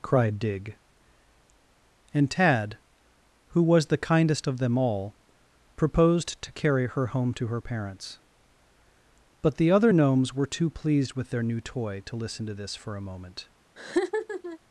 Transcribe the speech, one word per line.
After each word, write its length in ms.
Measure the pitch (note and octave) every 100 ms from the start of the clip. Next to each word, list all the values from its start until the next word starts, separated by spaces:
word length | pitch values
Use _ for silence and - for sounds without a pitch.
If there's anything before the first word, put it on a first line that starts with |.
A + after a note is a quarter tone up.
cried 380 | - C3+ A2+ G#2
Dig. 360 | A2 G2 G2+ - _ _ _ _ _ _ _ _ _ _ _ _ _
And 160 | D3 C#3+
Tad, 480 | - F3+ B2 G#2+ - _ _ _ _ _ _ _
who 140 | E3+
was 240 | E3 E3+ D3
the 100 | D3+
kindest 500 | - E3 D#3+ D3+ -
of 100 | B2+
them 200 | B2+ B2
all, 380 | B2+ G2+ G2+ _ _ _ _ _ _
proposed 680 | - D3+ - E3 E3+ - -
to 100 | -
carry 340 | - D#3 C3+ B2
her 200 | - B2
home 260 | C3+ B2
to 120 | A#2 A#2
her 140 | A#2
parents. 580 | - A#2 G2+ G2 - - _ _ _ _ _ _ _ _ _ _ _ _
But 160 | D#3+ -
the 140 | E3
other 200 | G3 A#3
gnomes 440 | F3 C#3 C3 B2+
were 120 | C3 C3+
too 240 | - E3
pleased 440 | - D#3 D3 B2+
with 160 | C3 A#2+
their 140 | A#2+
new 180 | A#2 A#2
toy 400 | - C3 A2 G2
to 140 | - A#2
listen 300 | A2+ - A2
to 60 |
this 220 | G#2 G2+ -
for 200 | - G2+
a 60 |
moment. 480 | G2 F#2 F2+ - - _ _ - - F4 F#4 G#4+ A4 F#4+ F4 E4 _